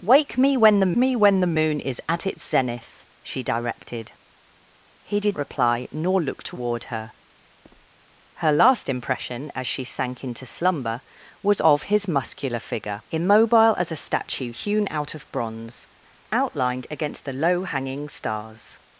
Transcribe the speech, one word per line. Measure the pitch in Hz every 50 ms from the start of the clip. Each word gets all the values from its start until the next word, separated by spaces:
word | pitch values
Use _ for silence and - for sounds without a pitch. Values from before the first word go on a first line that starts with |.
"Wake | 175 180 247 302 294 - -
me | 240 262 277 277
when | 254 220 214 208 202
the | 190 185 170
me | 240 254 262 254
when | 233 202 202 196 190
the | 185 175 160
moon | 156 156 156 151 151
is | - - 127 - - -
at | 165 165 -
its | - - - - -
zenith," | - 139 127 123 120 117 - - - - - _ _ _
she | _ - - 135
directed. | 120 127 120 117 120 120 - _ - - 127 117 110 - - _ _ _ _ _ _ _ _ _ _ _ _ _ _ _ _ _
He | _ - 202 208
did | 190 208 180
reply | 151 143 _ - - 123 117 120 120 127 -
nor | - 151 160 180 185 190
look | 160 131 - - -
toward | - - 123 123 120 117 117 -
her. | - 120 110 110 113 - _ _ _ _ _ _ _ _ _ _ - - _ _ _ _ _ _ _ _ _ _ _ _
Her | - - 156
last | 147 151 185 240 262 - - -
impression, | 127 127 - - 131 - - - 123 120 143 151 -
as | 127 127
she | - - - 127
sank | - - - 135 127 127 -
into | - 127 120 - 127
slumber, | - - - 170 185 180 147 120 113 113 127 _ _ - - - - - _
was | - 202 202 -
of | - 160 147 147 -
his | - 208 208 - -
muscular | 156 135 - - - - - 127 117 117
figure, | - - 123 110 - 104 101 107 _ _
immobile | - 160 170 190 208 214 226 220 240 226 220 226 214
as | - 175 -
a | 160 -
statue | - - - - - - - - 135 120
hewn | 117 - - 208 208 214 208 -
out | - 151 151 - -
of | 151 - _
bronze, | - 135 117 113 113 113 113 113 - - - _ _ _ _ _ _ _ _ _
outlined | - 233 277 - - 147 127 127 127 127 123 -
against | 151 131 156 147 - - _
the | 139
low | 127 135 151 175 180 175 185
hanging | 175 151 135 135 131 131 139 147 147
stars. | - - - 123 107 107 107 110 110 110 - - - - _ _ _